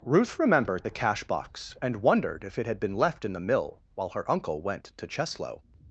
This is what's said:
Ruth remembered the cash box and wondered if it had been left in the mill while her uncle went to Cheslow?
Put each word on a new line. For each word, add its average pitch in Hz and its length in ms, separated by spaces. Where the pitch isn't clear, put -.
Ruth 175 360
remembered 139 460
the 107 120
cash 107 300
box - 560
and 120 200
wondered 107 440
if 98 120
it 117 80
had 110 140
been 98 160
left 156 300
in 101 80
the 90 80
mill 92 400
while 95 140
her - 200
uncle 87 320
went 92 340
to - 120
Cheslow? - 560